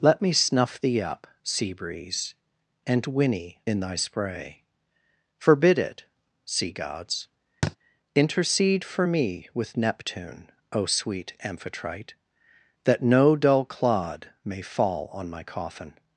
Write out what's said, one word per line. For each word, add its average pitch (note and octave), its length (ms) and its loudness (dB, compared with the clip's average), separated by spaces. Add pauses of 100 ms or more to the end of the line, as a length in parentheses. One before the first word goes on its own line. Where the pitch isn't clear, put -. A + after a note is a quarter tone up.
Let D#3 160 6
me F#3 120 2
snuff - 500 0
thee B2 180 0
up, E2+ 280 -6 (160)
sea G2 300 -4
breeze! F2 600 -8 (540)
and B2 180 0
whinny B2+ 640 -2
in G#2 140 0
thy F#2 120 -6
spray. F2 680 -6 (760)
Forbid E3 400 6
it, - 280 -4 (380)
sea - 280 -4
gods! D#2 560 -8 (880)
intercede F#3 680 2
for F3+ 220 -2
me C#3 500 -2
with A#2 220 -4
Neptune, F#2 760 -4 (220)
O G2+ 140 0
sweet - 480 -4 (100)
Amphitrite, F2+ 720 -10 (680)
that B2 200 4
no C3+ 340 8
dull C#3 280 4
clod F2+ 680 -2 (140)
may F#2+ 180 -6
fall F#2 500 -2
on F#2 180 -10
my E2 140 -10
coffin! E2+ 500 -10 (240)